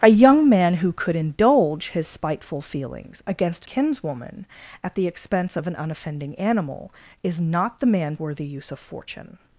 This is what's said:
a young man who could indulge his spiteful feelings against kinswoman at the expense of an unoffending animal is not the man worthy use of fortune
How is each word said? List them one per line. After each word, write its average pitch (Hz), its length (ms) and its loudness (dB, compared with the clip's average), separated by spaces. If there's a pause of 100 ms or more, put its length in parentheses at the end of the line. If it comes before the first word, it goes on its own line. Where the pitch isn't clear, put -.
a 220 60 10
young 269 400 8
man 180 280 4
who 175 160 0
could - 220 -4
indulge 165 720 2
his 160 180 -4
spiteful - 520 -8
feelings - 680 -12
against 175 400 -4
kinswoman 220 840 -6 (360)
at 180 120 -8
the 185 120 -2
expense 185 520 -4
of 151 80 -4
an 175 100 -6
unoffending 147 600 -8
animal 190 540 -4 (320)
is 175 160 -4
not 170 420 -2
the 247 120 4
man 156 280 -2
worthy 151 240 -6
use 143 260 -12
of 139 80 -10
fortune - 600 -16 (200)